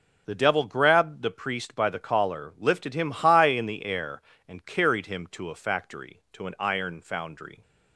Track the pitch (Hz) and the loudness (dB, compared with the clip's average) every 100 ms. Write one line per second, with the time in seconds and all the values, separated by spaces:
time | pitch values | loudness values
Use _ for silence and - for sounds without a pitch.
0 | _ _ - 101 135 151 117 127 147 165 | _ _ -12 4 4 4 0 4 6 6
1 | 160 143 120 - 135 120 - - 107 90 | 4 -4 -8 -6 -8 -8 -8 -2 -2 -2
2 | - 113 98 80 73 87 123 180 147 135 | -2 0 0 -4 -12 -4 -2 -2 -6 -6
3 | 160 127 160 165 156 127 110 110 104 92 | -6 2 6 6 6 2 -4 -6 -6 -6
4 | 76 69 _ _ _ 90 - - 170 110 | -6 -12 _ _ _ -20 -8 0 0 0
5 | 92 92 85 - 87 78 110 92 - 73 | -4 -10 -10 -10 -10 -8 -4 -4 -6 -16
6 | 65 - _ - 95 - 101 95 92 82 | -16 -20 _ -12 -12 -4 -2 -2 -6 -10
7 | - 90 82 76 - - _ _ _ | -10 -8 -8 -14 -20 -20 _ _ _